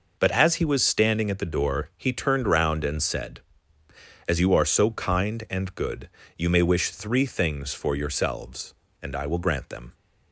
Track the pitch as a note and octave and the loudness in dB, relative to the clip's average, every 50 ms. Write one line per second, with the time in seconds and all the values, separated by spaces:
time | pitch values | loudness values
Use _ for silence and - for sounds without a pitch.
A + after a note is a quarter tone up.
0 | _ _ _ _ - G2+ F2+ A2+ C#3 E3+ - - E3 D3 C#3+ C3 - - - - | _ _ _ _ 0 2 4 4 2 2 2 0 0 0 2 0 0 0 2 2
1 | G#2+ A2 A2 A2 A2 G#2 G2 G2+ G2 E2+ D2+ C#2+ C#2+ C#2+ C2+ C#2+ D2 - _ _ | 2 2 2 0 0 -2 -2 -2 -4 -2 -2 0 0 0 0 -2 -4 -6 _ _
2 | - C3 B2+ - - C#3+ C3+ C3+ B2 G#2 E2 D#2 E2 D#2+ D#2 D#2 D2+ C#2+ D2+ D#2 | -4 -4 -4 -2 -2 0 0 2 2 2 4 4 4 2 0 0 -2 -2 -2 -2
3 | - - - C2+ A1+ A1+ A#1+ - _ _ _ _ _ _ _ _ _ _ - - | -4 -4 -4 -4 -6 -8 -12 -18 _ _ _ _ _ _ _ _ _ _ -20 -20
4 | - - - - - - F2 E2+ F2+ F#2+ F#2 E2 D2+ - - - G#2 A2+ A2+ - | -20 -20 -20 -10 -2 -2 2 4 4 6 6 6 4 4 4 2 2 2 2 -2
5 | - - F2+ F2+ G2 G#2 A2+ A2+ A2 - F#2+ F#2+ F#2+ F#2+ - - - C2 B1 B1 | -2 0 0 0 0 -2 -4 -8 -8 -6 -4 -4 -4 -4 -4 -6 -4 -4 -4 -8
6 | C#2 - _ - - - _ - E2 F2 F2 F2 F2 E2+ F2+ E2+ - - - - | -10 -16 _ -20 -20 -20 _ -2 0 4 4 4 6 6 4 2 2 -4 -6 -8
7 | - G#2+ A#2 C3 C#3 C3 - - F2+ D#2 D2+ C#2+ C#2+ C#2+ - - - D2 C#2+ C#2+ | -4 -2 0 0 0 0 -2 -2 -2 -2 -2 -4 -6 -8 -8 -4 -2 -2 -2 0
8 | D2 C#2 - - G2 C#2+ A#1+ A1+ A1+ A#1+ B1+ - - - _ _ _ _ _ _ | -2 -4 -2 -2 -2 -2 -2 -6 -10 -12 -12 -14 -14 -14 _ _ _ _ _ _
9 | - C#2 C2+ C#2 C#2+ D2 E2 F2 F2 F2+ D2+ C2 A#1+ _ - A1+ A#1+ B1 - _ | -12 -8 -6 -6 -2 -2 -2 0 0 0 -2 -2 -4 _ -12 -12 -12 -14 -18 _
10 | _ _ _ _ _ _ | _ _ _ _ _ _